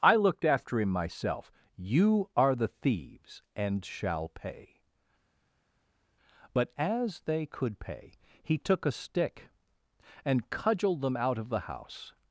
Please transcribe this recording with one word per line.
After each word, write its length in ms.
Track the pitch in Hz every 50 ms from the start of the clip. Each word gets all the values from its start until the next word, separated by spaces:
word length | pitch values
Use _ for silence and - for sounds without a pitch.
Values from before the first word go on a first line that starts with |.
| -
I 120 | 165 220
looked 300 | 220 202 196 160 _ -
after 340 | 156 143 123 - - 127 113
him 100 | 107 98
myself; 600 | 92 90 85 85 - - - 98 78 - - - _ _ _ _ _
you 520 | - 90 95 113 160 202 214 214 214 190 _ _
are 200 | 120 131 139 131
the 120 | 120 117
thieves 760 | 101 _ _ - 143 117 87 - 113 110 - _ - - - _ _ _
and 280 | - 104 101 98 101 95
shall 440 | - - - - 95 82 80 82 82
pay!" 520 | _ - - 98 - - - _ _ _ _ _ _ _ _ _ _ _ _ _ _ _ _ _ _ _ _ _ _ _ _ _ _ _ _ _ _ _ _ _ _ _ - - _
But 180 | 127 123 - _
as 440 | - 147 180 226 240 247 220 170 -
they 260 | _ - 156 160 156
could 340 | - - - 139 117 104 _
pay, 340 | - - 76 58 - - - _ _ _ - _
he 160 | _ - 160 151
took 280 | _ - 190 180 -
a 60 | 147
stick, 560 | - - - - _ 175 170 - _ - - - _ _ _ _ _ _ _ _ _ _ _ - - - _
and 260 | 143 135 123 - _
cudgeled 500 | - - - 214 226 180 - 196 180 143
them 160 | 131 131 127
out 220 | 120 120 131 127 113
of 100 | 110 117
the 120 | 120 101
house. 520 | - - 67 57 - - - - - - _ _ _ _